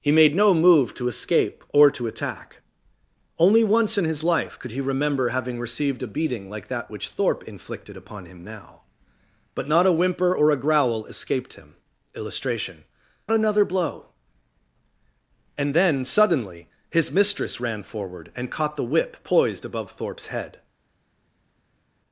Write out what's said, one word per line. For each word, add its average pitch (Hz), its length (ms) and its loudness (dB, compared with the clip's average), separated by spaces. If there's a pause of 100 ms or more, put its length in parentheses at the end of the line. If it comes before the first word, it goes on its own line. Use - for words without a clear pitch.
He 147 100 2
made 156 240 6
no 202 200 4
move 160 400 4
to 123 120 -4
escape 123 600 0
or 147 220 6
to 123 160 -4
attack. - 540 -8 (760)
Only 208 260 6
once 220 360 2
in 180 60 0
his 156 180 -2
life 156 340 0
could 117 140 -10
he 127 100 -4
remember 135 480 0
having 120 300 -4
received 127 420 -2
a 123 60 -4
beating 110 420 -4
like 104 180 -8
that 120 220 -6
which 107 200 -8
Thorpe 190 340 -2
inflicted 104 520 -10
upon 101 300 -12
him 87 180 -14
now. 98 380 -14 (720)
But 135 140 -6
not 165 200 2
a 185 40 4
whimper 180 440 0
or 147 140 4
a 151 60 4
growl 131 500 0
escaped 127 480 -4
him. 73 220 -16 (400)
Illustration: 107 680 -6 (460)
"Another 214 340 4
blow!" 151 420 -2 (1500)
And 143 160 -2
then, 151 300 2
suddenly, 123 640 0 (200)
his 165 220 2
mistress 139 500 2
ran 110 220 -4
forward 90 520 -8
and 123 160 -6
caught 151 260 -4
the 123 140 -2
whip 147 340 0
poised 131 400 2
above 110 260 -6
Thorpe's 104 360 -6
head. 107 340 -8 (1500)